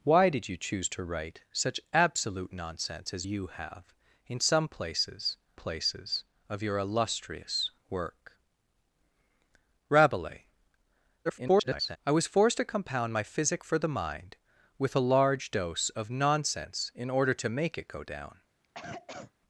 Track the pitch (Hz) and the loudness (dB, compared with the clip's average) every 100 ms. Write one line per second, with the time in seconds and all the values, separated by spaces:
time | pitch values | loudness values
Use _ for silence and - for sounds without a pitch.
0 | 143 165 190 143 - 90 - 101 90 - | 8 8 8 2 -4 -8 -4 -2 -4 -6
1 | 85 85 80 - _ - 131 - _ 156 | -4 -4 -6 -12 _ -4 -2 -4 _ 2
2 | 170 - 113 95 90 92 82 82 - 80 | 2 0 -4 -6 -8 -8 -10 -8 -8 -8
3 | 90 92 92 104 90 - 80 - - _ | -8 -8 -4 -4 -6 -8 -10 -10 -18 _
4 | _ _ - 123 - 160 156 - 82 80 | _ _ -10 -2 2 2 0 -4 -4 -2
5 | - - - - _ - - 82 - - | -4 -4 -6 -6 _ -10 -8 -4 -4 -4
6 | 92 - - _ _ 104 107 101 98 110 | -8 -8 -8 _ _ -4 -2 -2 0 0
7 | 110 - - 80 80 - - _ _ 95 | 0 -2 -8 -12 -6 -2 -2 _ _ -4
8 | 85 _ - _ _ _ _ _ _ _ | -4 _ -20 _ _ _ _ _ _ _
9 | _ _ _ _ _ _ _ _ _ 147 | _ _ _ _ _ _ _ _ _ 8
10 | 151 98 78 - _ _ _ _ _ _ | 8 6 -6 -10 _ _ _ _ _ _
11 | _ _ 165 - 127 190 208 - - 82 | _ _ -8 -4 2 2 2 -4 -6 -4
12 | - 156 - 196 226 233 254 208 - 131 | 0 2 2 4 4 2 -2 -4 -2 -2
13 | 117 113 104 - 151 170 - 160 160 123 | 0 0 -2 -2 -2 -2 -2 0 0 -2
14 | 80 73 90 - _ _ _ _ 135 143 | -4 -6 -12 -20 _ _ _ _ 2 2
15 | 127 131 135 135 - 104 87 82 - - | 6 6 6 2 -2 -2 -2 -2 -4 -4
16 | 110 127 143 151 147 - 78 - - - | -6 0 2 2 0 -4 -6 -8 -8 -6
17 | 123 131 135 127 113 123 165 - - 73 | -2 2 2 2 -2 -2 -2 -4 -10 -12
18 | 73 71 73 - _ _ _ - - - | -8 -10 -10 -16 _ _ _ -14 -12 -12
19 | 349 - - _ | -12 -14 -16 _